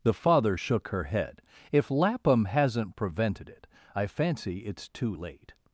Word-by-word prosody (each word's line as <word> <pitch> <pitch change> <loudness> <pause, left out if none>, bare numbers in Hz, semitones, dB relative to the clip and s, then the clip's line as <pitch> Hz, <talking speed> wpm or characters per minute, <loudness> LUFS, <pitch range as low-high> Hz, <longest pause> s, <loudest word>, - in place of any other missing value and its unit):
The 115 - +4
father 110 - +4
shook 85 - -1
her - - -3
head. - - -4 0.3
"If 145 -1 +3
Lapham 145 - +4
hasn't 115 -5 +1
prevented 105 +1 -3
it, - - -22 0.3
I 100 0 -1
fancy 130 - -3
it's 100 -5 -10
too 115 -6 -4
late. 85 0 -13
115 Hz, 155 wpm, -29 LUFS, 100-145 Hz, 0.3 s, The